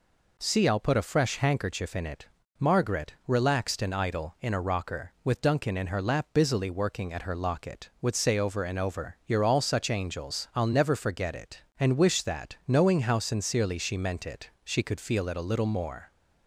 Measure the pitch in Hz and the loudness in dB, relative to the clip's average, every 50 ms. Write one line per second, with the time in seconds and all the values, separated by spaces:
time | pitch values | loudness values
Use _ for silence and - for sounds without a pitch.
0 | _ _ _ _ _ _ _ _ - - - 214 202 139 107 107 - - 135 113 | _ _ _ _ _ _ _ _ -4 0 2 4 4 4 4 2 2 2 2 2
1 | 92 - - 156 131 - - - 139 139 143 131 - 95 - - 92 - - 92 | 0 2 2 2 2 2 0 0 2 2 2 2 0 -4 -4 -4 -6 -4 -4 -6
2 | 82 78 71 _ - _ _ _ _ _ _ _ 135 147 180 196 139 107 98 80 | -6 -6 -8 _ -16 _ _ _ _ _ _ _ 2 4 4 4 2 2 -2 -2
3 | 76 - - _ _ - 123 120 120 139 143 127 - - - - 110 95 95 98 | -4 -8 -14 _ _ 0 2 4 4 4 2 2 0 -2 -4 -2 -2 -2 0 0
4 | 95 90 85 85 78 85 - _ - 123 104 92 87 92 90 87 82 - 95 82 | 0 0 0 -4 -6 -6 -10 _ -4 -2 -2 0 0 0 0 -2 -2 -6 -8 -10
5 | - - _ _ _ 135 120 - - 147 151 147 - 113 95 92 95 87 98 101 | -10 -12 _ _ _ -2 -2 2 2 2 2 2 -2 -2 -2 -2 -2 -2 -2 -2
6 | 95 110 135 151 - _ _ 147 160 135 131 98 95 95 87 92 101 101 - - | 0 0 0 -2 -2 _ _ 2 4 4 2 0 -2 -2 -2 -2 -2 -2 -2 -6
7 | 95 87 82 85 - 95 87 87 92 90 85 - - - - - - - _ _ | -8 -6 -6 -6 -6 -6 -4 -2 -2 -2 -4 -4 -8 -14 -14 -14 -18 -20 _ _
8 | - 123 - - - 127 110 104 101 101 92 107 92 87 92 95 95 98 - 92 | -4 -2 0 2 2 2 2 2 0 0 -2 -2 -4 -2 -2 -2 -2 -2 -2 -6
9 | 78 - - _ _ - 117 107 104 110 127 147 - - - 117 - - 120 101 | -10 -10 -12 _ _ 0 2 2 4 4 4 4 2 0 -2 -2 -2 -2 -2 -2
10 | 95 87 - 85 71 - - - - - _ 127 117 113 117 139 151 151 143 - | -2 -4 -6 -8 -8 -8 -8 -8 -8 -4 _ 0 2 4 4 4 4 4 2 0
11 | - 110 87 - 95 85 - - 50 _ - - - _ _ - 131 131 127 135 | 0 -4 -2 -2 -4 -4 -4 -8 -12 _ -18 -20 -20 _ _ 0 2 2 4 4
12 | 175 185 - - - - - 71 - - - _ _ - 123 143 175 190 185 160 | 4 4 4 0 -2 -2 -4 -6 -8 -14 -16 _ _ 0 2 4 4 4 4 2
13 | 120 117 120 113 - - 117 107 - - - 120 107 95 90 85 - - 101 92 | 2 2 0 0 0 -2 -2 -2 -2 0 0 0 0 0 -2 -4 -4 -4 -4 -2
14 | 92 95 87 82 - 82 - - - - _ _ _ - - - - - 104 - | -2 -2 -4 -4 -8 -10 -12 -12 -16 -20 _ _ _ -4 -2 -2 0 -2 -4 -6
15 | - - 117 104 87 87 87 87 85 90 110 110 110 107 107 92 85 78 65 - | -2 -2 0 0 0 -2 -4 -4 -2 -2 0 0 2 2 0 0 -2 -4 -8 -12
16 | - - _ _ _ _ _ _ _ | -16 -20 _ _ _ _ _ _ _